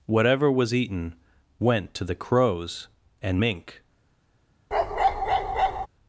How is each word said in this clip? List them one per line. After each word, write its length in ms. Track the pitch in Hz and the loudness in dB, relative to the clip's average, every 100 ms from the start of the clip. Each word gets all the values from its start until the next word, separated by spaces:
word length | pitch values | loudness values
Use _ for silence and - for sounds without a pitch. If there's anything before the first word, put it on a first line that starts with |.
| - | 0
Whatever 440 | 110 113 135 147 | 2 4 4 4
was 220 | 131 120 | 2 2
eaten 400 | 120 113 95 85 - _ _ _ _ | 0 -2 -4 -6 -10 _ _ _ _
went 340 | 113 113 87 | 2 2 -2
to 100 | - | -8
the 120 | 90 | -6
crows 720 | 90 - 123 123 87 85 - - _ _ _ | -6 0 2 4 0 -6 -10 -16 _ _ _
and 220 | 95 92 | -2 0
mink. 420 | 113 87 - - _ _ _ _ _ _ _ _ _ 330 - 427 762 - 440 762 381 762 762 - 762 _ | 0 -2 -12 -20 _ _ _ _ _ _ _ _ _ -4 -4 0 0 0 -2 -2 -2 -2 -2 -4 -12 _